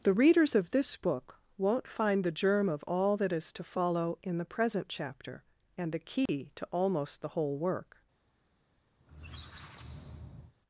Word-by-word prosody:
The 200 - +6
readers 300 - +7
of 190 -6 +3
this 265 -1 +2
book 150 -8 -3 0.2
won't 205 +6 +1
find 205 -3 +1
the 175 - +1
germ 195 +4 +3
of 150 -1 -4
all 190 +4 +2
that 195 -3 0
is 165 -1 -3
to 185 - -10
follow 170 -1 -1
in 180 -3 -3
the 175 - -4
present 220 -1 -1
chapter, 135 -4 -8 0.3
and 175 -3 -4
the 165 - -3
key 160 - -2
to - - -9
almost 175 -5 -1
the 155 - -6
whole 145 -4 -2
work. 180 +1 -4
180 Hz, 150 wpm, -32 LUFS, 165-205 Hz, 0.3 s, readers